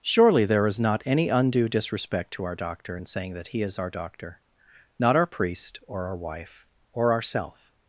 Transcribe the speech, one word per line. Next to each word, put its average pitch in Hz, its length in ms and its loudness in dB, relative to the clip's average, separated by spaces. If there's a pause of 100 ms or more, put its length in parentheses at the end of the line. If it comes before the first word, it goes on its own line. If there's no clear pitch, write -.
Surely 202 440 6
there 104 200 4
is 107 140 0
not 110 260 2
any 147 240 2
undue 123 380 2
disrespect 104 640 -2
to - 120 -8
our 87 120 -6
doctor 85 420 -8
in 90 100 -10
saying 92 280 -4
that 87 140 -10
he 113 140 -4
is 98 160 -2
our 90 120 -4
doctor, 87 520 -12 (560)
not 120 180 2
our 170 100 4
priest, - 600 -6
or 92 200 -8
our 92 100 -6
wife, 82 500 -12 (280)
or 120 180 2
ourself. 113 600 -4 (160)